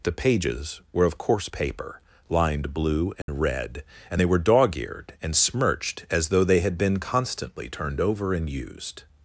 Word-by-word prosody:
The 85 Hz, -, 0 dB
pages 90 Hz, -, -1 dB
were 90 Hz, +2 st, +4 dB
of 85 Hz, -, -1 dB
coarse -, -, 0 dB
paper, -, -, -6 dB, 0.3 s
lined 75 Hz, -4 st, 0 dB
blue 80 Hz, +4 st, -1 dB
and 75 Hz, 0 st, -8 dB
red, -, -, -3 dB, 0.3 s
and -, -, +2 dB
they 90 Hz, -, +6 dB
were 90 Hz, +1 st, +4 dB
dog 85 Hz, -, +5 dB
eared -, -, -9 dB
and 80 Hz, -1 st, -5 dB
smirched -, -, +3 dB
as 80 Hz, -1 st, +2 dB
though 95 Hz, +1 st, +4 dB
they 95 Hz, -1 st, +5 dB
had 90 Hz, 0 st, -1 dB
been 95 Hz, +1 st, +1 dB
constantly 125 Hz, +3 st, -3 dB
turned 70 Hz, -2 st, -4 dB
over 100 Hz, -3 st, 0 dB
and 80 Hz, -4 st, -3 dB
used. 70 Hz, +1 st, -9 dB
85 Hz, 175 wpm, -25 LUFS, 75-95 Hz, 0.3 s, they